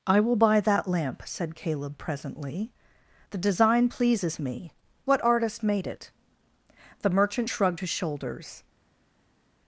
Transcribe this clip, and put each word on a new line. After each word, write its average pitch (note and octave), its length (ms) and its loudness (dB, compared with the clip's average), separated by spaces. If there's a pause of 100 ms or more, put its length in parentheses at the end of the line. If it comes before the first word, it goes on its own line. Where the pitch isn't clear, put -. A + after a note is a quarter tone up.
"I G3 120 4
will A#3 160 2
buy G#3+ 260 6
that G3+ 260 2
lamp," E3+ 400 -2
said D#3+ 260 -6
Caleb D3 460 -6
presently. D3+ 720 -6 (580)
"The - 80 -8
design A3 500 4
pleases A#3+ 520 0
me. D3+ 340 -6 (300)
What C4+ 220 2
artist A#3 360 2
made G#3 260 0
it?" - 220 -10 (920)
The G3+ 80 2
merchant G3+ 400 2
shrugged F3+ 340 0
his F#3 120 -6
shoulders. C#3+ 760 -6 (1040)